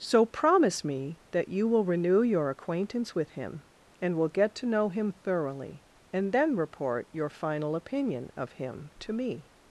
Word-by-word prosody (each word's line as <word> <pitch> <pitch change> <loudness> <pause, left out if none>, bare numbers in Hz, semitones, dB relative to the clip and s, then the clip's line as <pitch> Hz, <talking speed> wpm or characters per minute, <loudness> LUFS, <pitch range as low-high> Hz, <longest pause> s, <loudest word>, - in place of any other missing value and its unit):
So 230 -1 +6
promise 305 - +4
me 145 +2 -5
that 175 -1 0
you 205 +4 0
will 225 -2 +4
renew 180 +4 +4
your 175 - +2
acquaintance 195 - -3
with 160 -3 -2
him, 160 -4 -10 0.4
and 180 -1 0
will 160 0 +2
get 205 +6 +2
to 255 - -7
know 210 -3 +2
him 210 +1 -2
thoroughly 160 -6 -4 0.3
and 195 +1 -1
then 285 +2 +4
report 140 - -3
your 155 -2 -3
final 150 0 -3
opinion 225 - -3
of 130 -2 -7
him 130 +3 -9
to 215 - -6
me. 245 +2 -4
180 Hz, 175 wpm, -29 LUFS, 155-220 Hz, 0.4 s, So